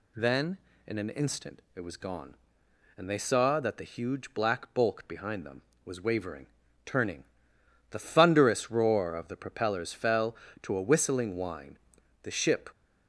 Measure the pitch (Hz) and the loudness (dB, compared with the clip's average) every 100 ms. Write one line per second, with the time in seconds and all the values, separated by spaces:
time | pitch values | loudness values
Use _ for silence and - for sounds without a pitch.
0 | _ 110 117 131 160 190 _ _ - 107 | _ -2 0 2 -2 -8 _ _ -8 -6
1 | 104 - 147 - - - _ - 87 85 | -6 -2 -4 -4 -12 -18 _ -14 -12 -10
2 | 98 87 67 - _ _ _ _ _ - | -8 -8 -10 -20 _ _ _ _ _ -12
3 | 95 101 - 127 127 151 117 - 90 - | -6 -4 2 4 4 2 -2 -6 -12 -6
4 | 120 135 - - 110 123 - - 113 - | -4 -4 -6 -2 0 0 -2 2 2 2
5 | - 85 98 104 71 67 _ _ - 90 | -14 -10 -8 -8 -10 -16 _ _ -14 -6
6 | 101 113 92 71 65 _ _ _ - 135 | -2 -2 -4 -12 -18 _ _ _ -4 -2
7 | 107 73 - _ _ _ _ _ _ 104 | -2 -4 -16 _ _ _ _ _ _ -14
8 | - - 170 151 131 101 - 113 113 107 | 2 6 8 8 6 4 -2 2 4 4
9 | 87 82 - 92 101 - 113 95 82 - | 0 -6 -10 -12 -12 -4 -2 -2 -8 -4
10 | 117 113 113 - - - - 95 95 160 | 0 2 0 -6 -20 -16 -4 -4 4 4
11 | - 131 113 90 90 78 69 - _ _ | 4 -2 -2 -4 -6 -8 -14 -20 _ _
12 | _ _ 104 - - 127 - _ _ _ | _ _ -8 -2 0 0 -2 _ _ _